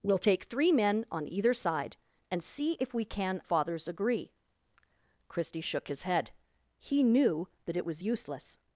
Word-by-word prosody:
We'll 200 -1 +3
take 190 0 +3
three 290 +9 +2
men 220 -6 +3
on 160 -2 -4
either 210 +7 +2
side, 245 - 0 0.3
And 180 -1 -2
see 295 - +4
if 260 -1 -3
we 230 -1 -1
can 190 -3 -4
fathers 165 -1 -1
agree." 205 +7 -2 0.9
Christie 165 -1 -3
shook - - -3
his 145 +2 -2
head. 180 -2 0 0.5
He 280 0 0
knew 235 - +4 0.2
that 170 - -5
it 175 -1 -3
was 165 +1 -4
useless. 225 +3 -2
200 Hz, 165 wpm, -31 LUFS, 170-240 Hz, 0.9 s, see